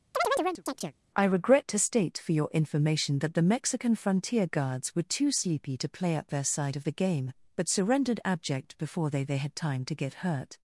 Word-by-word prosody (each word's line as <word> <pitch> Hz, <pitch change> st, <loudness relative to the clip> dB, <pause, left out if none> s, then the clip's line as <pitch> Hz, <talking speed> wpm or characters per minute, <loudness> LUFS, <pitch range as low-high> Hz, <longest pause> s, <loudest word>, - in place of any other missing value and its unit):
I 200 Hz, -, +5 dB
regret 230 Hz, -, +5 dB
to 210 Hz, -, -2 dB
state 205 Hz, -3 st, +3 dB
for -, -, -5 dB
your 150 Hz, -2 st, +1 dB
information 155 Hz, -2 st, +2 dB
that 155 Hz, +2 st, -3 dB
the 170 Hz, -, +4 dB
Mexican 240 Hz, +4 st, +2 dB
Frontier 200 Hz, 0 st, +1 dB
Guards 135 Hz, -5 st, -3 dB
were 170 Hz, -, +1 dB
too 285 Hz, -, +1 dB
sleepy 150 Hz, -, 0 dB
to 155 Hz, -, -4 dB
play 175 Hz, +1 st, -2 dB
up 150 Hz, -, -6 dB
their 145 Hz, -2 st, -2 dB
side 140 Hz, 0 st, 0 dB
of 145 Hz, +1 st, -7 dB
the 155 Hz, -, -1 dB
game, 150 Hz, -7 st, -1 dB, 0.2 s
but 185 Hz, -3 st, -2 dB
surrendered 245 Hz, +5 st, +2 dB
abject 160 Hz, -8 st, -3 dB
before 155 Hz, 0 st, -3 dB
they 140 Hz, -2 st, -1 dB
they 140 Hz, 0 st, -2 dB
had 145 Hz, +1 st, -5 dB
time 140 Hz, -6 st, -3 dB
to 155 Hz, -, -5 dB
get 140 Hz, +1 st, -6 dB
hurt. 165 Hz, -8 st, -4 dB
160 Hz, 190 wpm, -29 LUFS, 145-190 Hz, 0.2 s, I